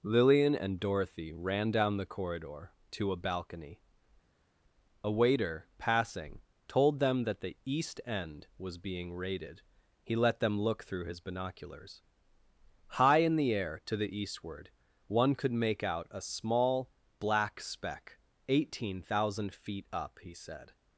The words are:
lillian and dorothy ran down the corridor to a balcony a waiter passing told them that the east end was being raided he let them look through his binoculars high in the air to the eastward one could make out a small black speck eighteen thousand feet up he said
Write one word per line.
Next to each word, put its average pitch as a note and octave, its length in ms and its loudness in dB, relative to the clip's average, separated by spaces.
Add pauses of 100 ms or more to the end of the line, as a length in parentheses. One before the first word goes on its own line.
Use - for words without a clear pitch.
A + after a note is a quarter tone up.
lillian C#3 520 6
and F#2+ 240 -2
dorothy G2 520 -2
ran F#2+ 380 0
down G#2 280 2
the F#2+ 100 -4
corridor E2 640 -6 (180)
to G2 220 -2
a F#2 60 0
balcony F2 680 -6 (1200)
a G#2+ 80 -2
waiter G#2+ 560 2 (120)
passing G2 600 -2 (300)
told C#3+ 320 4
them C3 240 2
that G#2+ 160 -4
the F#2 160 -8 (100)
east D3+ 400 -4
end E2+ 400 -6 (100)
was F#2 220 -8
being F2 340 -6
raided F2+ 500 -8 (420)
he A2+ 100 -4
let A#2 240 2
them G#2 220 0
look G#2+ 240 0
through F2+ 220 -6
his F2 140 -8
binoculars F2+ 840 -10 (880)
high C#3 280 6
in E3 160 4
the C#3+ 180 2
air F2 340 -2
to A2 100 -2
the G2+ 200 -2
eastward E2 540 -8 (380)
one B2 260 4
could C3+ 180 -2
make A#2 300 0
out F2 300 -2
a F#2+ 100 -8
small B2+ 680 0 (260)
black G#2+ 420 0
speck - 580 -10 (300)
eighteen B2 540 -2
thousand G#2 540 0
feet G2 400 -8
up E2 280 -6
he F2 120 -14
said - 400 -16 (240)